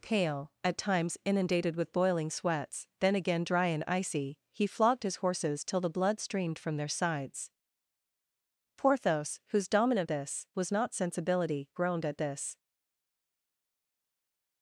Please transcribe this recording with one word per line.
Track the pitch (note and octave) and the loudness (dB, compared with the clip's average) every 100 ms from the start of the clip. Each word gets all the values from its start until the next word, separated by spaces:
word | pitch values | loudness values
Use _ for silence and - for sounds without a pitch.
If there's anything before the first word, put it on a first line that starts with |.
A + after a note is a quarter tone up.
Pale, | - G#3+ E3+ C#3+ D3 _ | 0 2 2 0 -8 _
at | F#3 F3+ | -2 -2
times | G#3 F3+ E3+ - | 0 2 0 -2
inundated | G3+ G3 F#3 F3 E3+ | 0 2 4 2 2
with | E3 E3 | -2 -2
boiling | F3+ F#3 F3 D#3 | 2 4 2 0
sweats, | - F3+ D#3 - - - _ | -2 0 -2 -4 -10 -12 _
then | F#3+ | 2
again | G3+ F3+ E3+ | 2 2 0
dry | E3+ F3 F3+ | 2 2 2
and | D#3 - | 0 0
icy, | F#3 F#3+ D3+ C#3 C#3+ _ | -2 -2 -4 -4 -8 _
he | - G3+ | -2 -2
flogged | - A3 B3+ | 4 4 4
his | G3 - | -2 0
horses | F#3 F3+ D#3+ D3 | -2 0 -2 -2
till | - F#3 | -2 -2
the | F3+ | 0
blood | F3 F#3+ G#3+ | 2 0 0
streamed | - G3 E3+ D#3+ | -4 -2 -2 -2
from | E3 D3+ | -4 -2
their | D3 | -2
sides. | - F3 D3+ C3+ - - _ _ _ _ _ _ _ _ _ _ _ _ - | -2 0 -2 -6 -10 -12 _ _ _ _ _ _ _ _ _ _ _ _ 0
Porthos, | C4+ C4 F#3+ D3+ D#3 - _ | 2 4 2 0 -2 -10 _
whose | G#3+ F#3 | -2 2
dominant | G#3 A#3+ A#3 E3 | 2 4 0 0
this | D3+ C#3 - - | -4 -4 -10 -8
was | - F3+ | -6 -2
not | G3+ A3 | -2 -2
sensibility, | - F3 F3+ E3+ F3+ E3 C#3+ C#3 | -2 -4 -2 0 0 0 -2 -6
groaned | - F3+ F3 | -4 -2 0
at | D#3+ C#3+ | -4 -4
this. | D3+ C#3 - - _ _ _ _ _ _ _ _ _ _ _ _ _ _ _ _ _ _ _ _ | -6 -4 -10 -12 _ _ _ _ _ _ _ _ _ _ _ _ _ _ _ _ _ _ _ _